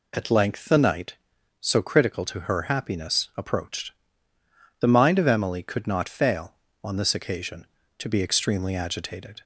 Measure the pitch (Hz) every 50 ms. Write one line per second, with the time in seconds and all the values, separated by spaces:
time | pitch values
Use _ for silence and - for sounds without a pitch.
0 | _ _ - 113 - - 120 107 101 101 - - - - 160 151 139 101 78 85
1 | 90 - - _ _ _ _ _ _ _ _ _ - - - 117 - - - 160
2 | 127 104 - - 90 - - 90 - - 98 87 - - 139 135 - - 98 82
3 | 80 - - - - _ _ - 98 - - 90 85 - - - - - _ _
4 | _ _ _ _ _ _ _ _ _ _ _ _ - _ _ _ - 120 120 120
5 | 131 156 185 190 170 143 117 107 101 92 90 90 90 - - 117 104 110 98 90
6 | 90 - - - 147 127 101 82 82 - _ _ _ _ _ _ - 104 98 95
7 | 101 - - - - - 95 85 87 - - 87 - _ _ _ _ _ _ _
8 | - 113 107 101 92 90 - - - 113 104 95 92 95 95 90 87 87 - -
9 | 87 - 107 95 - 101 101 - _